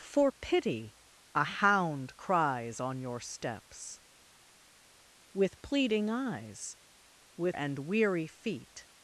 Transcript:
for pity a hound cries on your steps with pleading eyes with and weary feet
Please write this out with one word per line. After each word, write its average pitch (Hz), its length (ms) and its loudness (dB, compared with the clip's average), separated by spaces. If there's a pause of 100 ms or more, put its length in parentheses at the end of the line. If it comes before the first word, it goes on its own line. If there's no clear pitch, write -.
for 277 300 4
pity 135 640 -2 (380)
a 147 100 4
hound 165 720 2
cries 131 640 0
on 131 180 -4
your 123 200 -6
steps - 800 -10 (1300)
with 190 300 0
pleading 214 480 2
eyes 170 680 -6 (640)
with 175 200 0
and 143 300 -4
weary 180 460 2
feet - 600 -8 (160)